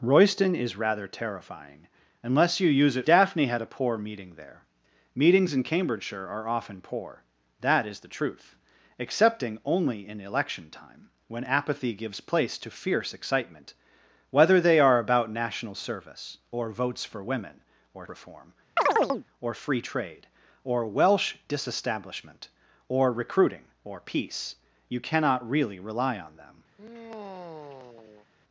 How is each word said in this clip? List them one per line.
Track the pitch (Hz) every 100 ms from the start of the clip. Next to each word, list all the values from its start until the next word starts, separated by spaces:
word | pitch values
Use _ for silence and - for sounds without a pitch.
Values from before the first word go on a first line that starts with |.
Royston | 117 147 196 - 190
is | 160 117 92
rather | 110 104 98
terrifying, | - 113 98 - 85 73 71 82 _ _ _
unless | 120 135 170 -
you | 180
use | 139 143 123
it |
Daphne | 123 175 185 165 131
had | 120
a | 113
poor | - 127 110
meeting | 107 101 92 80
there. | 71 - _ _ _ _ _ 127
Meetings | 156 190 180
in | 143
Cambridgeshire | 123 170 170 107 - 98 92
are | 104 110
often | 117 - 95
poor, | - 123 87 52 _ _ _ _
that | 127 151 107
is | 101
the | -
truth | - 139 - - _ _ _ _ -
(excepting | 120 - 226 226 120 110 139
only | 180 151 107 101
in | 107
election | 98 120 143 - 78
time, | - 69 64 98 _ _
when | 117 123
apathy | 139 143 139 123
gives | 98 110 98
place | - 170 120 -
to | 113
fierce | - 185 147 101
excitement). | 104 - 135 120 78 - _ _ _ _ _ _
Whether | 131 160 185
they | 170 160
are | 139 120
about | 110 123 110
National | 113 117 - 110
Service, | 98 - 104 87 - - - _
or | 120 113
Votes | 104 123 120
for | - 107
Women, | 98 127 85 69 _ _ _
or | 95 90
Reform, | 87 - 78 71 _ _ - 440 381 208 269 - _
or | 120
Free | 110 - 127
Trade, | - 131 92 78 _ _ _ _ 127
or | 123 113
Welsh | 110 180 202 - - _
Disestablishment, | 143 - - 127 110 92 - 78 73 - _ _ _ _
or | 131 131
Recruiting, | 117 120 - 175 85 _ _ 104
or | 95
Peace | - 156 104 - - - _ _ _
you | 123
cannot | - 160 151 127 120
really | 147 120 95
rely | 101 110 131 107
on | 80 78
them. | 73 82 _ _ 214 233 226 220 202 185 175 156 147 135 123 117 110 107 107 _ _